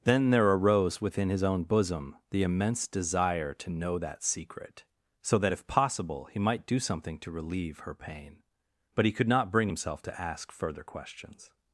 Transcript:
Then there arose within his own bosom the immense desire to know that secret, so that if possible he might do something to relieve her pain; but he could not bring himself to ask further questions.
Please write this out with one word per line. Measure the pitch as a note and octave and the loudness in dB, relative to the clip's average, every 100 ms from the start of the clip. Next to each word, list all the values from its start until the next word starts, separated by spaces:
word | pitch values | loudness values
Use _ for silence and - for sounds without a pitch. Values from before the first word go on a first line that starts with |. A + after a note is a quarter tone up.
Then | - C3 C3 | 4 4 6
there | B2 G#2 | 6 6
arose | F#2+ G2+ G#2 F#2 - | 6 6 6 4 0
within | G#2 F#2 F#2+ | -4 0 0
his | F#2+ | 2
own | F#2+ F#2 | 2 0
bosom | E2 G#2+ F2+ E2 C#2 - _ | 2 2 2 -2 -8 -14 _
the | G2 | 0
immense | F#2 F2+ G#2+ A#2+ - | 2 2 0 -2 -4
desire | G2 F2+ F2+ F2+ F2 D2 | -4 -2 0 2 0 -4
to | C#2 - | -8 -8
know | E2 F2 F2 | -6 -4 -4
that | D#2+ - | -4 -6
secret, | - - E2 - - - _ _ _ _ | -6 -6 -8 -14 -16 -18 _ _ _ _
so | - A2 | 0 2
that | G2 | 2
if | F2 - | 0 0
possible | - C3+ - E2+ C#2 - | 2 2 -2 -6 -8 -8
he | G#2 | -2
might | G2+ A#2 - | 0 -2 -2
do | C3 | -2
something | - D#2+ E2 D#2+ | -2 -6 -6 -10
to | - | -10
relieve | E2 D#2+ F#2 E2 D2 | -8 -6 -4 -6 -8
her | - | -14
pain; | - - D#2 D2 - _ _ _ _ _ - | -12 -14 -14 -16 -20 _ _ _ _ _ 2
but | D#3+ | 2
he | |
could | G#3+ A2+ | 2 2
not | B2 G2+ | 2 2
bring | A2 | 2
himself | G#2 D#2+ - D2+ | 2 -2 -6 -8
to | - - | -10 -8
ask | F2 D#2 - | -8 -8 -14
further | - E2 D2 | -8 -6 -6
questions. | - - C#2+ - - - - _ _ | -14 -14 -14 -18 -20 -20 -20 _ _